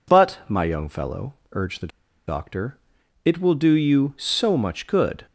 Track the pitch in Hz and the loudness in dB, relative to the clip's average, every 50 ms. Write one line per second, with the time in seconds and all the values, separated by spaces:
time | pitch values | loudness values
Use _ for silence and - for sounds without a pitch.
0 | _ - 180 185 190 - - - - - 104 92 82 82 82 78 76 76 - - | _ 6 6 6 6 4 0 -16 -8 -4 -2 -2 0 0 -2 -4 -6 -8 -8 -8
1 | 69 69 - 90 104 139 - _ _ _ - 98 95 92 - - - 85 _ _ | -6 -6 -6 -8 -10 -12 -14 _ _ _ -6 -6 -6 -6 -6 -10 -12 -12 _ _
2 | _ _ _ _ _ - 80 71 - - - 95 101 127 - _ _ _ _ _ | _ _ _ _ _ -8 -8 -8 -8 -8 -8 -8 -8 -8 -10 _ _ _ _ _
3 | _ _ _ _ _ 165 165 170 185 180 170 139 160 160 156 156 151 147 143 139 | _ _ _ _ _ -2 -2 2 0 0 0 2 4 2 4 4 2 2 2 2
4 | 135 143 139 - - - - - - 220 190 139 107 92 87 - - - - 190 | 2 0 -4 -8 -6 -6 -4 -2 0 0 0 0 -2 -2 -4 -8 -8 -2 0 0
5 | 139 - - - - _ | 0 0 -4 -10 -14 _